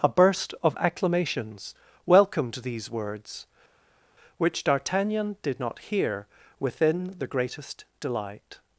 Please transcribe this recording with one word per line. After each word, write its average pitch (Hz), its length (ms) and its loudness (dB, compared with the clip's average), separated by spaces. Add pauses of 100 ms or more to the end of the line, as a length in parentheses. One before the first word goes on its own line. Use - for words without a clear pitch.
A 139 60 6
burst - 440 4 (100)
of 156 140 2
acclamations 170 960 -2 (300)
welcomed 175 580 4
these 113 280 -8
words, 104 560 -8 (920)
which - 260 -2
D'Artagnan 202 760 0
did 131 180 -4
not - 180 -4
hear 113 480 -2 (320)
within 165 600 0
the 135 80 -4
greatest - 580 -6 (160)
delight. 107 600 -6 (180)